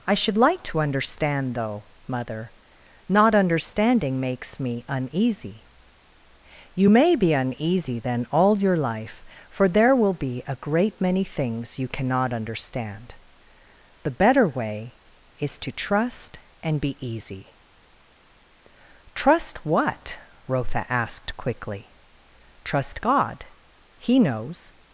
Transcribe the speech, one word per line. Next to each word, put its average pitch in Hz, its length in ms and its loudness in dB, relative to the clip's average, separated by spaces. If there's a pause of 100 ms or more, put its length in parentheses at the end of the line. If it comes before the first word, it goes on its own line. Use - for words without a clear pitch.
"I 196 60 2
should 202 240 0
like 294 260 4
to - 180 -2
understand, 139 720 -2
though, 107 300 -6 (220)
mother. 117 440 -8 (560)
Not 208 280 4
understanding 180 840 2
makes 131 400 -6
me 120 280 -4
uneasy." 135 800 -2 (1080)
"You 190 160 4
may 285 280 6
be 180 180 2
uneasy 135 680 -2
then 120 320 -2
all 196 260 4
your 190 200 2
life, 113 460 -6 (260)
for 196 180 2
there 220 260 6
will 208 200 4
be 127 340 -4
a 135 80 -4
great 175 460 0
many 185 220 2
things 117 540 -4
you 131 100 -4
cannot 127 440 -2
understand. 110 840 -8 (880)
The 143 80 -4
better 226 360 4
way 113 480 -6 (420)
is - 200 -6
to - 140 -8
trust - 680 -4 (240)
and 156 160 0
be 139 160 -2 (100)
easy." 104 480 -10 (1600)
"Trust - 520 0
what?" - 540 -2 (280)
Rotha 127 400 0
asked - 480 -4
quickly. - 540 -8 (720)
"Trust - 380 -4
God. 208 440 0 (520)
He 254 200 2
knows." 135 540 0 (220)